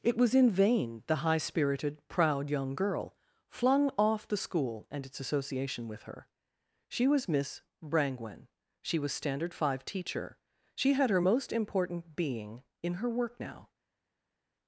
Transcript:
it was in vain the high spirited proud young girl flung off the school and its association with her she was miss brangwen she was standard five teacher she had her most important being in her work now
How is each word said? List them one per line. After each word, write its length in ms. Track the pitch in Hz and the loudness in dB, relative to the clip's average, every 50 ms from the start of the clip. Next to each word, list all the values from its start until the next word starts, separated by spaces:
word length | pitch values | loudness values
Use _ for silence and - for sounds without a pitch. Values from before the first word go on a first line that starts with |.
| - | 2
it 140 | 240 233 | 2 4
was 160 | - 247 220 233 | 4 4 6 6
in 160 | 262 262 240 | 6 6 6
vain 540 | 185 185 196 214 247 214 131 117 117 113 - | 6 6 4 4 4 2 0 -2 -4 -10 -2
the 120 | - 156 | -2 -2
high 200 | 139 151 165 160 | 0 2 2 0
spirited 680 | 160 - - - 165 147 139 139 143 - 147 147 - _ | 0 0 -2 0 0 2 2 0 0 -2 -4 -6 -6 _
proud 420 | _ - - 165 156 147 139 147 143 | _ 2 2 4 4 2 0 -2 -2
young 240 | 147 139 139 131 135 | -2 -2 -2 -4 -2
girl 400 | - 190 208 170 120 - - _ _ _ _ _ _ _ | -2 0 0 0 -2 -4 -6 _ _ _ _ _ _ _
flung 440 | _ - - 233 254 269 285 285 277 - - | _ -6 0 2 4 4 4 2 2 2 2
off 280 | 214 214 220 208 - | 2 2 2 -2 -2
the 100 | _ 208 | _ -4
school 500 | 202 - - - 170 139 120 113 107 - _ | -4 -4 -2 0 0 0 0 -4 -8 -10 _
and 160 | - 143 131 | -8 -8 -8
its 140 | 131 - - | -8 -10 -10
association 680 | 143 - 151 139 135 - 135 127 135 131 - - 117 | -6 -2 -2 -2 -2 -2 -4 -4 -4 -4 -4 -6 -6
with 160 | 113 107 - - | -8 -8 -10 -10
her 240 | 107 - - - _ _ _ _ _ _ _ _ _ _ _ _ _ | -14 -14 -14 -16 _ _ _ _ _ _ _ _ _ _ _ _ _
she 180 | - - 240 | -2 0 2
was 220 | 269 294 277 - - | 4 4 2 2 2
miss 320 | 151 139 143 - - - _ _ _ _ 170 | 2 2 0 -2 -8 -16 _ _ _ _ -8
brangwen 640 | 147 147 160 143 139 131 117 113 110 90 - - _ _ _ _ _ _ _ | -2 0 2 2 0 -2 -6 -8 -10 -10 -14 -18 _ _ _ _ _ _ _
she 160 | - - - | -6 -4 -2
was 160 | 160 143 139 - | -2 -2 -2 -4
standard 400 | - - 147 135 139 165 175 - | -4 -4 -4 -2 -2 -4 -6 -2
five 320 | - 160 143 131 131 - | -2 0 0 0 -2 -6
teacher 540 | - - 190 180 - - - 87 - - _ _ _ _ _ _ _ _ | -8 -8 -6 -6 -4 -6 -6 -8 -8 -12 _ _ _ _ _ _ _ _
she 200 | - - 262 277 | -2 0 2 2
had 180 | 262 277 226 | 2 2 2
her 100 | 202 180 | 4 4
most 320 | 175 180 214 269 - - | 4 4 2 2 0 -2
important 640 | - 233 214 - - 190 180 170 175 175 170 165 151 | -2 -2 -2 0 0 -2 -2 0 -4 -8 -8 -8 -4
being 480 | - 170 143 123 113 104 104 110 127 _ _ _ _ | -4 -2 -2 -2 -4 -6 -8 -12 -14 _ _ _ _
in 140 | - 175 175 | -4 -4 -4
her 140 | 180 220 247 | -2 -4 -2
work 320 | 226 240 240 226 - - | -2 -2 -2 -4 -4 -10
now 300 | 202 - - 127 - _ _ _ _ _ _ _ _ _ _ _ _ _ _ _ _ _ _ _ _ | -10 -10 -10 -14 -18 _ _ _ _ _ _ _ _ _ _ _ _ _ _ _ _ _ _ _ _